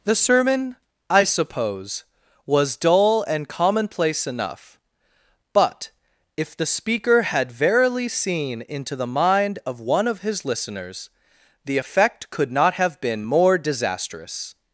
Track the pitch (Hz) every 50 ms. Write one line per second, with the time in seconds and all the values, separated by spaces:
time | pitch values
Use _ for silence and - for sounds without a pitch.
0 | _ 208 220 - - - 254 254 254 262 269 262 262 254 247 _ _ _ _ _
1 | _ _ 180 196 196 - - - 156 - - 139 117 107 101 95 95 101 - -
2 | _ _ _ _ _ _ _ _ _ - 143 143 143 135 127 _ - 165 175 190
3 | 202 214 220 226 - - 156 151 147 - - - 170 190 208 220 220 202 - -
4 | 165 160 156 - - 143 127 120 104 85 - - - - _ _ _ _ _ _
5 | _ _ _ _ _ _ _ _ _ _ _ 202 180 113 - _ - - _ _
6 | _ _ _ _ _ _ _ - 156 - - - 190 - - - _ 220 233 226
7 | - 240 233 240 202 - - 143 127 123 117 117 143 175 214 247 254 254 247 247
8 | 247 233 - - - 190 180 165 147 135 120 113 117 - 147 143 135 - 143 127
9 | 127 120 127 139 165 180 190 202 202 202 202 - _ 131 127 117 113 120 143 180
10 | 214 240 220 185 - 214 208 180 - 139 117 - - - 104 98 92 90 92 -
11 | - - _ _ _ _ _ _ _ _ _ _ _ 143 139 135 131 - - 190
12 | 202 240 - _ - _ - - 147 123 123 139 156 180 180 - 185 180 147 _
13 | - 120 113 107 107 110 135 165 180 185 185 175 143 151 139 117 120 98 92 90
14 | - - - 80 82 - - - - - - _ _ _